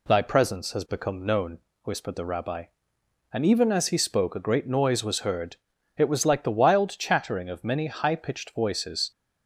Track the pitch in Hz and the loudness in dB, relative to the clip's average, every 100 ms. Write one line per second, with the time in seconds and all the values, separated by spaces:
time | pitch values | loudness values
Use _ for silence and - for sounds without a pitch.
0 | - 104 - 135 120 95 - 107 90 101 | 4 2 4 2 2 -2 -6 -6 -6 -4
1 | - 95 95 107 85 85 _ _ - 98 | -4 -4 0 0 -2 -10 _ _ -8 -8
2 | - 95 87 87 85 85 85 _ _ _ | -8 -6 -4 -4 -4 -8 -10 _ _ _
3 | _ _ _ 117 160 233 233 190 - - | _ _ _ 0 2 4 4 2 0 0
4 | - - - - 107 123 139 131 139 120 | 0 0 0 -2 0 0 0 0 2 0
5 | 110 95 107 87 87 - _ _ _ - | -2 -4 -2 -4 -6 -12 _ _ _ 0
6 | 143 143 156 143 - 107 135 202 196 - | 0 2 2 2 0 4 6 6 0 -6
7 | - 160 - 98 90 90 113 139 156 - | 0 0 0 -6 -4 -6 -2 -2 -4 -2
8 | 151 160 - - - - 110 92 - 78 | -2 -2 -4 -8 -8 -2 -2 -2 -6 -6
9 | - _ _ _ | -6 _ _ _